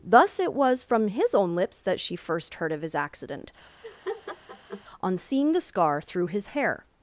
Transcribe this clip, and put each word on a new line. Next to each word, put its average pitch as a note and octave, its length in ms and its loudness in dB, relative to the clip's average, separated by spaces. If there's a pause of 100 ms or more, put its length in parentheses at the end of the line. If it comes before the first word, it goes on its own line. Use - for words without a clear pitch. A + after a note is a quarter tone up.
Thus B3 360 6
it F4 140 0
was B3+ 300 2
from A3 260 2
his E4 260 0
own F3+ 200 4
lips F3+ 260 -2
that - 180 -2
she - 160 -4
first E3 400 -6
heard D#3+ 160 -4
of D3+ 100 -6
his D#3+ 140 -6
accident, C#3+ 560 -6 (1500)
on F#3 140 0
seeing C#4 360 2
the F4 80 2
scar D3+ 400 0
through F3+ 260 -4
his G3 220 -6
hair. A3+ 360 -4 (180)